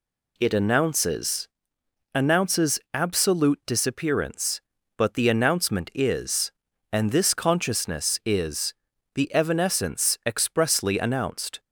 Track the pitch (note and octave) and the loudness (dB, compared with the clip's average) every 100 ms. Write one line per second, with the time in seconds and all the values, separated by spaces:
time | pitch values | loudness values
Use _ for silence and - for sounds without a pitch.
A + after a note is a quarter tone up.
0 | _ _ _ _ A#2 G#2 G2+ B2 D#3+ - | _ _ _ _ 0 2 4 4 2 0
1 | F2 B1+ A#1 - - _ _ _ _ _ | -2 -2 -4 -6 -8 _ _ _ _ _
2 | _ C3+ C#3 E3+ G3 - D#3 - _ C3+ | _ -2 2 2 2 0 0 -2 _ -4
3 | E3+ - - F3 D3 C#3+ - A#2 C3 - | -2 0 0 4 2 2 -2 -2 -2 -2
4 | D#3+ B2+ D2 - - - _ _ _ - | -2 0 -2 -4 -6 -6 _ _ _ -2
5 | A2 - A#2 A2+ B2+ F3 - G2 D#2+ - | 0 2 2 4 2 2 0 -2 -4 -2
6 | C3+ D2+ C2+ - - _ _ _ _ G#2+ | -2 -2 -2 -4 -4 _ _ _ _ -2
7 | A2 C#3 F#3 - E3 F3 - A2 - D#2+ | 2 2 0 0 0 2 0 -2 -4 -4
8 | - - A2 G2 D#2+ C#2+ - - _ _ | -4 -2 0 0 0 -4 -6 -8 _ _
9 | _ - C#3 D3+ D#3+ E3 F#3 - F2 - | _ -4 0 0 2 0 0 0 -4 -2
10 | - - - - - - D#3+ - G2 G2 | -2 -2 -4 -4 -2 0 0 0 0 0
11 | A#2 C3 G2 - - - _ | 0 -2 -4 -6 -12 -12 _